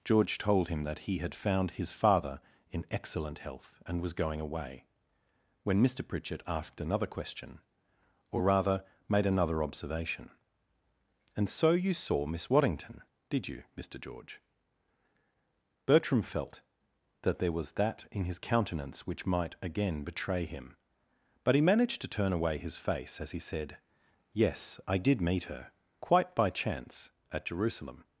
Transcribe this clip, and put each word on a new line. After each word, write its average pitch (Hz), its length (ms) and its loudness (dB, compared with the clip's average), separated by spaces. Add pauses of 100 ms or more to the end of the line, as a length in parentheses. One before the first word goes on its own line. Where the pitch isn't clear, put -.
George 107 340 4
told 98 320 2
him 78 140 -2
that 76 160 -4
he 92 200 -2
had 82 160 -4
found 95 360 0
his - 200 -6
father 76 500 4 (280)
in - 200 -4
excellent 76 500 -6
health, - 460 -12
and 87 160 -2
was 85 120 -4
going 78 260 -2
away, 73 460 -8 (800)
when 98 180 2
Mister 123 200 2
Pritchett - 460 -6
asked 82 320 -4
another 95 260 0
question, - 540 -10 (720)
or 92 100 -2
rather 95 440 4 (240)
made 104 160 4
another 87 360 4
observation. 78 720 -4 (1040)
"And 101 140 0
so 160 220 4
you 180 220 2
saw 73 320 0
Miss 80 240 -4
Waddington, 127 520 2 (280)
did 131 180 -2
you, 62 160 -10 (120)
Mister - 240 -10
George?" - 400 -14 (1500)
Bertram 139 360 6
felt - 400 -6 (640)
that 87 160 2
there 87 120 2
was 80 220 -4
that - 360 0
in 101 140 -2
his 87 160 -2
countenance 85 680 -2
which 87 220 -6
might 87 340 0
again 87 420 -2
betray 87 420 -4
him; 69 320 -12 (680)
but 127 120 4
he 147 60 4
managed 220 400 4
to - 60 -6
turn 98 260 0
away 82 240 0
his 78 200 -6
face 71 420 -2
as 76 120 -4
he 87 80 -6
said, 78 380 -4 (540)
"Yes, - 560 0
I 98 100 2
did 113 220 2
meet 87 240 2
her, - 280 -12 (280)
quite 180 340 2
by 107 160 4
chance, - 640 -6 (220)
at 78 120 -6
Jerusalem." 85 600 -4 (140)